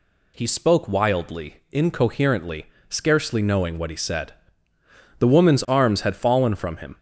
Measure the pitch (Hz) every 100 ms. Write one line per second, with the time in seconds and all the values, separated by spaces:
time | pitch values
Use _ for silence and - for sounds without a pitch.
0 | _ _ _ - 120 - 160 170 - 98
1 | 107 92 82 82 73 - _ 143 170 -
2 | 117 - 139 110 85 78 - _ _ -
3 | 160 151 - 117 104 101 87 82 82 78
4 | - 80 71 _ _ _ _ _ _ _
5 | _ _ 120 147 180 139 - 131 127 101
6 | 104 98 120 127 123 98 90 80 69 -